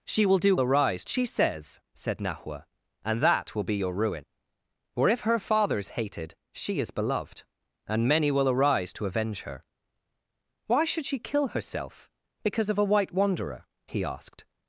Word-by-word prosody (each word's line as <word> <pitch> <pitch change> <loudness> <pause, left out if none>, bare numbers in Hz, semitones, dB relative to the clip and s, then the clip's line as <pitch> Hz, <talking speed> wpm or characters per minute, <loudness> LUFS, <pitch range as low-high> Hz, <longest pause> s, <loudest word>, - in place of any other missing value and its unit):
"She 215 - +4
will 190 -1 +5
do 195 +2 +5
arise 130 -6 +2
she 250 0 +2
says," 80 - +1
said - - -1
Nahua, - - -6 0.4
"and 110 +2 -1
that - - +2
will 105 - -1
be 105 +3 -1
your 95 -2 -2
ruin; 100 -7 -2 0.7
for - - +3
if 235 +2 +2
her 230 +1 +2
father 215 0 +2
is 100 +3 -4
hated, 85 -7 -6 0.2
she - - -2
is - - -1
beloved, - - -3 0.5
and 110 +3 +1
many 150 0 +4
will 140 -1 +2
arise 130 -8 +2
to 105 - -4
avenge 110 +1 -2
her." 65 0 -11 1.0
"Why 250 +8 +3
should 320 -2 -1
she 275 - +1
kill 285 +4 -1
herself - - -4 0.4
because 220 -2 0
of 210 - -1
a 205 - +5
white 205 -1 +2
wanderer?" 195 -1 -1 0.2
he - - -3
asked. - - -7
140 Hz, 170 wpm, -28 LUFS, -, 1.0 s, will